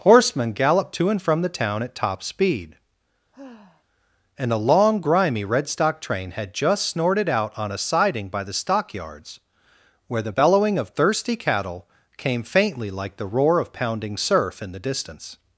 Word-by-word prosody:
Horsemen 205 - +6
galloped 155 - +2
to 175 +2 +1
and 210 -3 0
from 165 -2 +1
the 180 -1 -3
town 110 -3 -2
at 125 - -9
top 95 -1 -4
speed, 115 - -2 1.6
and 125 -4 -3
a 110 -1 -1
long, 210 - +5
grimy 160 - +2
red 130 +8 -1
stock 155 0 0
train 95 -1 -5
had 105 -1 -9
just 200 +8 +1
snorted 185 +5 0
out 110 -1 -1
on 105 -1 -5
a 100 - -7
siding 165 - 0
by 100 0 -4
the 100 0 -11
stockyards - - -4 0.7
where 115 -2 -3
the 110 - -6
bellowing 195 - +4
of - - -3
thirsty 230 +3 +1
cattle 90 - -3 0.3
came 120 -4 -3
faintly 165 - +1
like 95 -1 -9
the 105 - -6
roar 140 - +3
of - - -6
pounding 110 -4 -4
surf - - +1
in 100 -4 -9
the 95 - -12
distance. 110 - -7
125 Hz, 170 wpm, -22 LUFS, -, 1.6 s, Horsemen